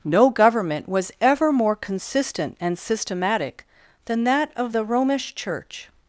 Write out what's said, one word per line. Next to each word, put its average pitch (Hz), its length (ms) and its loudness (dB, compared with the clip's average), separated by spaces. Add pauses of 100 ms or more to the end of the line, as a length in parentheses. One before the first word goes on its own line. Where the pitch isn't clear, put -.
No 196 260 6
government 214 600 2
was 185 220 -2 (100)
ever 285 300 4
more 220 240 2
consistent - 840 -4
and 175 200 -2
systematic 190 840 -4 (400)
than 233 180 -2
that 277 320 0
of 240 180 -4
the 220 120 -2
Romish 262 500 0
Church. - 560 -10 (180)